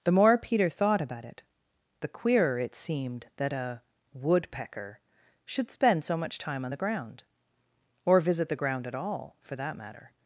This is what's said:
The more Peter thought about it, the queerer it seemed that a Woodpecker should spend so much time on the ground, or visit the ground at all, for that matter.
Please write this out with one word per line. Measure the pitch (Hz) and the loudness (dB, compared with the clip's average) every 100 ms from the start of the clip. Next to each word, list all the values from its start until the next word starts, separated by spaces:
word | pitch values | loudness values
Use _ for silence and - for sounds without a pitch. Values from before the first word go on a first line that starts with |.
The | - | 4
more | 185 214 | 6 6
Peter | 233 - 220 180 | 6 2 2 2
thought | - 208 208 | 2 0 2
about | 139 117 | -2 -8
it, | 117 - _ _ _ _ _ _ | -12 -18 _ _ _ _ _ _
the | - | -10
queerer | - 233 240 156 123 | -4 2 4 4 2
it | 123 | -4
seemed | - - 151 131 123 - - | -4 -4 -4 -4 -8 -12 -6
that | 139 | -4
a | 135 127 120 _ _ _ | -4 -6 -10 _ _ _
Woodpecker | 127 139 180 - 127 123 - 101 107 _ _ _ _ | -8 2 2 2 -12 -10 -10 -12 -14 _ _ _ _
should | - - 233 | -6 -4 -4
spend | - 247 170 | 2 4 4
so | - | 0
much | 165 165 - | -2 -4 -6
time | - 139 | -6 -6
on | 127 | -6
the | 139 | -6
ground, | 196 214 117 117 _ _ _ _ _ _ _ _ | -4 -4 -8 -16 _ _ _ _ _ _ _ _
or | - 185 | 6 6
visit | 160 170 160 | 6 0 0
the | |
ground | 143 139 131 | -2 -2 -2
at | 123 | -6
all, | 127 185 175 - _ | -6 -6 -6 -10 _
for | - | -12
that | 131 143 | -6 -6
matter. | - 107 - - _ | -8 -12 -16 -20 _